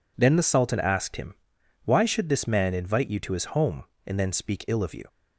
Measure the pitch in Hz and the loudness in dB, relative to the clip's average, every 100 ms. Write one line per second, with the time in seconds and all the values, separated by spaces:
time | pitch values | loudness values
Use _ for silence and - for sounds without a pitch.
0 | _ - 123 165 - - 127 110 92 95 | _ 2 4 4 4 2 2 0 0 0
1 | - - 80 - _ _ _ _ - 139 | -4 -10 -12 -16 _ _ _ _ 2 2
2 | 220 - 170 139 - 107 92 92 90 110 | 2 0 0 -2 2 2 2 -2 -2 -2
3 | 110 104 - 90 - 147 147 71 - _ | 0 -4 -2 -4 -2 0 0 -2 -14 _
4 | - 95 95 - - 98 - 113 90 57 | -6 -2 -2 -2 -4 -6 -2 -2 -2 -6
5 | - _ _ | -16 _ _